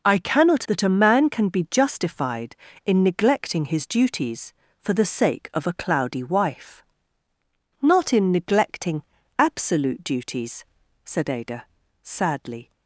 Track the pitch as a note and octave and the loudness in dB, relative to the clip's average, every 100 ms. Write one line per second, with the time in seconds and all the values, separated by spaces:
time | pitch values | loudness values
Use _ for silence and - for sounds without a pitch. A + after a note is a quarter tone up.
0 | G3+ G3+ - C#4+ E4 D4+ - G3 G3 F#3+ | 2 0 0 4 4 4 0 -2 2 4
1 | G#3+ B3 D4+ - G3+ F#3 E3 - C#4 - | 6 6 2 2 0 0 0 0 0 0
2 | E3+ - C3 A#2 A#2 - - - - F#3+ | -6 -4 -6 -4 -10 -16 -20 -8 0 4
3 | F#3+ F3+ A3 C#4 - E3+ D3 D#3+ - A#3 | 2 2 2 2 -2 -4 -2 -4 -2 0
4 | B3+ - B2 A2+ - _ _ _ - G3 | 0 0 -6 -6 -14 _ _ _ -2 0
5 | G#3 - G3+ - - - F3 - - D3+ | 0 2 0 0 -6 -4 -4 -6 -2 -2
6 | B2 B2+ B2 F#3 F3+ - - - _ _ | -2 -6 -4 -2 -2 -6 -20 -20 _ _
7 | _ _ _ _ _ _ _ _ C#4+ F#4 | _ _ _ _ _ _ _ _ 2 2
8 | - A3+ F#3+ F3+ - G3+ - - F3+ D#3 | 2 2 2 0 2 0 0 -4 -6 -6
9 | _ _ _ - D#4 - - E3 C3+ B2+ | _ _ _ 0 0 0 -4 -2 -2 -4
10 | - B2+ - B2+ A#2 - - _ _ _ | -4 -6 -4 -8 -8 -12 -20 _ _ _
11 | - F3 D3 B2 A2+ A#2+ - _ _ _ | -8 -4 -4 -6 -6 -12 -12 _ _ _
12 | - - F3+ C#3+ - A#2 A#2+ _ | -18 -4 -2 -2 -8 -12 -14 _